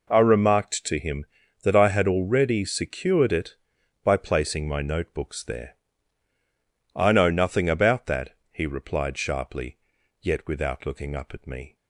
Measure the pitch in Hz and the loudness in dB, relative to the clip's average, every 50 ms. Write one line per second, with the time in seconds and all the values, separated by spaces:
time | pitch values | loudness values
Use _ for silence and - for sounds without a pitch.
0 | _ _ 113 113 117 113 110 104 104 104 104 104 101 _ - - _ - 80 73 | _ _ 4 4 6 6 6 6 6 4 2 2 0 _ -10 -10 _ -6 -6 -4
1 | 73 80 71 71 71 _ _ _ _ _ _ _ - 101 95 104 101 101 98 104 | -4 -4 -6 -6 -8 _ _ _ _ _ _ _ -2 2 4 6 4 6 4 2
2 | 92 98 92 95 92 95 117 131 139 123 117 104 98 - - - 87 - - - | 0 2 0 0 0 0 2 0 2 2 0 -2 -2 -4 -6 -8 -8 -8 -10 -6
3 | - 185 190 165 135 110 87 82 - - _ _ _ _ _ _ _ _ _ _ | -2 0 2 2 2 2 2 -2 -4 -8 _ _ _ _ _ _ _ _ _ _
4 | _ 104 98 98 - - 90 80 78 - - 78 76 76 73 71 71 71 78 82 | _ 2 2 2 2 0 0 0 0 -2 -4 -6 -4 -4 -4 -4 -4 -4 -4 -4
5 | 82 _ _ 78 69 _ - - - - 57 60 62 - _ _ _ _ _ _ | -4 _ _ -10 -10 _ -10 -14 -10 -10 -10 -10 -12 -16 _ _ _ _ _ _
6 | _ _ _ _ _ _ _ _ _ _ _ _ _ _ _ _ _ _ _ - | _ _ _ _ _ _ _ _ _ _ _ _ _ _ _ _ _ _ _ 2
7 | 90 101 107 107 90 87 85 87 90 90 - 101 90 85 80 82 104 110 123 123 | 2 4 6 6 6 4 4 2 0 0 0 -2 0 0 0 2 2 2 2 0
8 | _ - 71 65 65 - _ _ _ _ _ - 80 71 69 65 _ - - 76 | _ -4 -4 -4 -4 -10 _ _ _ _ _ -8 -6 -6 -6 -10 _ -6 -4 -4
9 | 69 69 69 - - - 73 67 64 _ - 69 64 64 - _ _ _ _ _ | -4 -4 -6 -6 -6 -6 -4 -6 -6 _ -10 -10 -10 -10 -14 _ _ _ _ _
10 | _ _ _ _ - 92 78 - _ - 78 71 76 69 65 - - 76 67 - | _ _ _ _ -4 -4 -4 -4 _ -8 -6 -4 -4 -6 -6 -6 -8 -10 -8 -8
11 | 73 71 71 67 65 _ - - _ - 65 64 67 69 _ _ _ | -10 -8 -8 -8 -10 _ -16 -16 _ -12 -12 -12 -14 -16 _ _ _